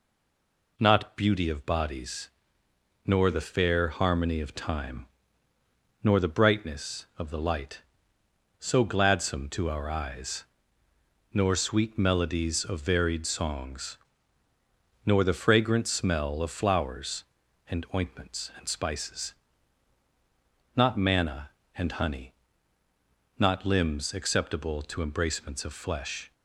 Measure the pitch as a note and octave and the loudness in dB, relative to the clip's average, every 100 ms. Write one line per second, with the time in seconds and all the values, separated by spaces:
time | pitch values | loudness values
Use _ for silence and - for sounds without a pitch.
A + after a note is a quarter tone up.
0 | _ _ _ _ _ _ _ _ G#2+ G#2+ | _ _ _ _ _ _ _ _ 6 6
1 | - - G#2 F#2+ E2 D2 - E2 D#2+ C2+ | 2 0 2 2 0 -4 -2 -2 -2 -6
2 | B1 - - _ _ _ _ _ _ _ | -10 -12 -14 _ _ _ _ _ _ _
3 | - G2 F#2 E2+ - - F2+ E2+ E2+ - | 0 4 4 2 -2 2 4 4 0 0
4 | F#2 F2 E2+ D#2+ D2 - - D#2 C2 B1 | 2 2 0 -2 -4 -8 -6 -4 -6 -12
5 | - _ _ _ _ _ _ _ _ _ | -14 _ _ _ _ _ _ _ _ _
6 | A2 G2+ F2 D#2+ G#2+ G#2+ E2 D2 - - | 2 4 2 6 6 6 -4 -10 -10 -12
7 | - - D#2+ D#2 E2 D#2+ C#2 - _ _ | -16 -12 -8 -4 -2 -2 -6 -16 _ _
8 | _ _ _ _ _ _ - C3+ G#2 G2 | _ _ _ _ _ _ 0 2 2 4
9 | G2 F#2+ - C#2+ C#2 - D#2+ D2+ D2 D#2+ | 6 4 2 -6 -6 -4 -4 -4 -4 -4
10 | C#2 B1+ - - - _ _ _ _ _ | -6 -10 -10 -12 -14 _ _ _ _ _
11 | _ _ _ G#2 F#2+ F#2 - G#2+ A2 - | _ _ _ 0 2 2 0 0 0 0
12 | F#2+ F2+ E2+ E2+ E2 D#2+ - F2 D2 F2 | 2 2 0 -2 -2 -4 -6 -6 0 2
13 | E2+ E2 D#2+ - D#2+ C#2+ C2 C2 - - | 2 -2 -6 -4 -4 -4 -10 -12 -14 -14
14 | _ _ _ _ _ _ _ _ _ _ | _ _ _ _ _ _ _ _ _ _
15 | G#2+ G2+ F#2 F2 - A2+ A2 A#2 A2 - | 2 4 4 2 4 4 4 -2 -2 -2
16 | F#2+ D#2+ D2 D2+ E2 - G#2 F#2 C2+ C2+ | 0 0 -2 -4 -4 0 2 2 0 -8
17 | - - - _ _ _ - F2 - F#2+ | -10 -12 -14 _ _ _ -6 -6 -4 -4
18 | F2+ - D#2 - - - - - E2+ D2+ | -4 -8 -14 -12 -12 -12 -10 -6 -4 -4
19 | - - - _ _ _ _ _ _ _ | -10 -10 -12 _ _ _ _ _ _ _
20 | _ _ _ _ _ _ _ - B2 G#2+ | _ _ _ _ _ _ _ 2 2 4
21 | F#2+ F#2 D#2+ C#2 C#2+ _ _ - E2+ - | 2 4 2 -4 -14 _ _ -4 -4 -2
22 | D#2+ C2+ C2 _ _ _ _ _ _ _ | -4 -4 -12 _ _ _ _ _ _ _
23 | _ _ _ - G2+ F#2 F#2+ F#2+ D#2+ D2 | _ _ _ 2 2 2 2 2 2 -2
24 | - G2 - G2 E2+ D#2 D#2+ D2 D2+ - | -6 -6 -2 -2 -2 -6 -4 -6 -8 -6
25 | D#2 D2+ E2 - - C#2+ D#2 - - D2+ | -4 -2 -2 -4 -8 -10 -12 -10 -6 -6
26 | - - - _ | -6 -12 -14 _